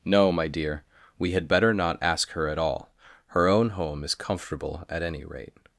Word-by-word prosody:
No, 100 -1 +6
my 80 -2 0
dear, 75 -1 -4 0.3
we 90 -1 -1
had 95 - -1
better 115 0 +5
not 85 -4 0
ask - - +2
her 80 - -2
at 75 +1 -4
all, 80 0 -2 0.4
her 90 0 +3
own 110 +4 +5
home 80 -7 -6
is - - +1
comfortable - - -7
at 85 +2 -5
any 80 -3 -5
rate!" - - -14
85 Hz, 195 wpm, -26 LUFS, 80-95 Hz, 0.4 s, No